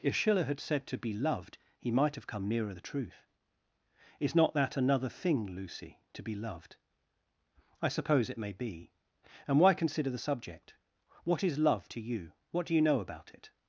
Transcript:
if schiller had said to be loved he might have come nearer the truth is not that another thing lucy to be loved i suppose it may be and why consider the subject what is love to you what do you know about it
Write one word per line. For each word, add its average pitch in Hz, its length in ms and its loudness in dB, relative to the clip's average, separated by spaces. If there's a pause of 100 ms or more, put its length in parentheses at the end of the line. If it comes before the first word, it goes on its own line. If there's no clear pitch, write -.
if 135 140 0
schiller 196 300 2
had 139 140 -2
said - 280 -2
to 123 100 -4
be 110 160 -4
loved 107 440 -4 (200)
he 123 140 -2
might 143 240 2
have - 120 -12
come 98 200 -4
nearer 107 260 -2
the 92 100 -10
truth - 460 -8 (920)
is 143 160 0
not 165 200 6
that 139 220 0
another 131 320 2
thing 127 380 0
lucy 90 520 -10 (140)
to - 100 -10
be 107 120 -6
loved 101 420 -10 (1040)
i 151 80 0
suppose 135 400 2
it - 80 -6
may 104 160 -4
be 92 380 -10 (560)
and 143 120 4
why 185 140 8
consider 151 360 0
the 123 100 -4
subject - 560 -6 (480)
what 170 200 0
is 151 160 0
love 139 320 2
to 120 120 -10
you 107 320 -6 (180)
what 175 160 -4
do 165 80 0
you 156 80 6
know 147 180 4
about 85 320 -10
it - 180 -20 (180)